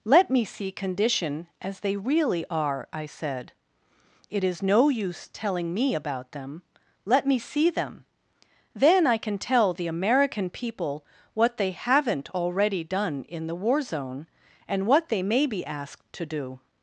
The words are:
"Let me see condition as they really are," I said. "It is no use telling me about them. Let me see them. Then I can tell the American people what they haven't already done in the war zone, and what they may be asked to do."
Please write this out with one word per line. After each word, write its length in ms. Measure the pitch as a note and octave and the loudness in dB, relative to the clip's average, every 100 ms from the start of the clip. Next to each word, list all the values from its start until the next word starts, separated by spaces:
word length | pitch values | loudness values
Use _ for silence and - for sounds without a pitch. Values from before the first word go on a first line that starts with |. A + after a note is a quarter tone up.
"Let 280 | G#3 D4 - | 8 6 6
me 140 | C4 | 2
see 260 | G#3+ - F#3+ | 0 -4 -6
condition 760 | - G3 F3+ A3 - D#3+ D3 E3+ _ | -4 -4 0 0 0 -2 -4 -8 _
as 200 | G3 G3 | -8 -4
they 140 | G3+ | -4
really 480 | G3+ G#3 D#4 D4 F3 - | -2 0 2 2 0 -2
are," 380 | E3 D3 C#3 - | -2 0 -2 -6
I 140 | D#3 | -8
said. 480 | D3+ - D3+ C3 B2 _ _ _ _ _ _ _ _ | -8 -6 -4 -4 -6 _ _ _ _ _ _ _ _
"It 120 | G#3 | -2
is 200 | F#3 F3 | -2 0
no 260 | F#3+ G#3 D4 | 2 4 4
use 400 | A#3 F#3+ F3 - | 2 -4 -6 -14
telling 420 | - G#3+ F3+ E3+ | -6 -4 -2 -2
me 200 | F#3 C4+ | -2 0
about 380 | D#3+ D3 C3 B2+ | 0 -4 -6 -8
them. 320 | C#3+ C3+ D#3+ _ _ _ _ | -10 -10 -12 _ _ _ _
Let 220 | - C4 C#4 | 2 2 4
me 100 | B3+ | -2
see 320 | - D4 E4 | 0 0 0
them. 360 | C4+ C#3 - _ _ _ _ _ _ _ | 0 -6 -8 _ _ _ _ _ _ _
Then 320 | G3+ C#4 F#4 | 2 4 6
I 120 | D4+ A3+ | 4 2
can 200 | A3 G3+ | -2 -4
tell 360 | - B3+ G3+ | 0 4 4
the 140 | E3+ E3+ | 2 -4
American 640 | E3 F#3+ C4 C#4 A3 F3+ | -2 2 2 2 0 -4
people 560 | - A#3 - D#3+ D3 _ _ _ | -4 -8 -4 -4 -4 _ _ _
what 220 | G#3+ A#3 A#3 | 0 0 2
they 140 | F#3+ | -4
haven't 580 | F3+ - C#4 C4+ D3+ - | -4 2 2 2 -4 -4
already 500 | F#3 F3 F3+ G#3 F#3+ | -2 -2 2 0 0
done 420 | D#3+ F#3 G3+ C#3+ - | -2 -2 -2 -4 -6
in 200 | D#3+ D#3+ | -8 -6
the 80 | |
war 260 | F3 G#3+ C#4+ | -2 0 0
zone, 460 | C4 D#3 C3 C3 D#3+ _ _ _ - | 0 -4 -4 -8 -12 _ _ _ -4
and 180 | G3 G3 | -2 4
what 220 | D4 D#4+ | 2 2
they 140 | G3+ | -2
may 240 | F#3+ A#3+ D4 | 2 2 0
be 180 | G#3 | -2
asked 480 | D3 D3 C#3+ - _ | -4 -6 -8 -12 _
to 120 | - | -10
do." 340 | D#3+ D#3 C3 C3 _ _ | -6 -4 -6 -10 _ _